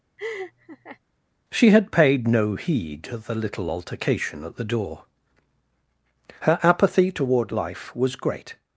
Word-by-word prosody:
She 235 -4 +6
had 215 0 +6
paid 135 -7 +4
no 105 -3 +2
heed 80 - -4
to 120 - -8
the 115 +1 -8
little 110 -5 -5
altercation 80 -2 -4
at 85 - -12
the 120 - -6
door. 110 -2 -5 1.4
Her 160 +2 +3
apathy 185 +2 +4
toward 130 - -1
life - - -6
was 130 +1 -1
great. - - -6
120 Hz, 125 wpm, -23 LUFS, 105-165 Hz, 1.4 s, She